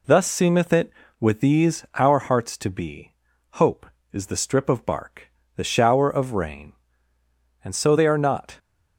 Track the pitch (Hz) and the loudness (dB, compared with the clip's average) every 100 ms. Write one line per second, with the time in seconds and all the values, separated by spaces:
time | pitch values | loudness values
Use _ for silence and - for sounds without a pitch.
0 | - 165 - - 180 175 170 170 - _ | 4 2 2 0 2 2 2 0 0 _
1 | _ _ 110 107 135 151 165 156 - - | _ _ 0 2 2 2 2 -2 -10 0
2 | 131 143 - 123 - - 107 92 82 73 | 2 2 2 -2 -2 -10 -8 -8 -10 -12
3 | - _ _ _ _ - 135 - - _ | -20 _ _ _ _ 0 0 0 -20 _
4 | _ 104 95 104 - 135 135 123 - 80 | _ -12 -8 -8 -2 -2 0 -4 -4 -8
5 | - - - _ _ - - - 117 131 | -10 -20 -20 _ _ -10 -4 2 4 4
6 | 143 143 131 107 80 71 76 _ _ _ | 0 -2 -4 -4 -6 -10 -20 _ _ _
7 | _ _ _ _ _ _ 95 - 151 151 | _ _ _ _ _ _ -12 -4 0 2
8 | 156 151 143 120 - - _ _ _ | 2 0 -2 -4 -8 -20 _ _ _